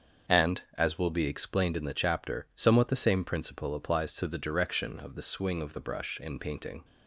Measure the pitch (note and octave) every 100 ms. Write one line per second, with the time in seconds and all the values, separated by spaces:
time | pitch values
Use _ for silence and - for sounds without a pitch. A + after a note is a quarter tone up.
0 | _ _ - F2 E2 F#2 - - D#2+ D2+
1 | F2 E2 D2 C#2+ - G2 F2+ D#2+ D2 -
2 | F2 E2 - - - - A2+ A#2 A#2+ C3+
3 | A2+ F#2+ F2 E2+ - - D2 D2 - E2
4 | D#2+ - D#2+ D#2 D2+ D#2+ F2+ - - -
5 | D2 C2+ - - F#2+ F2 D2+ D2+ - -
6 | - - D#2 D#2+ D2+ D2 - - - _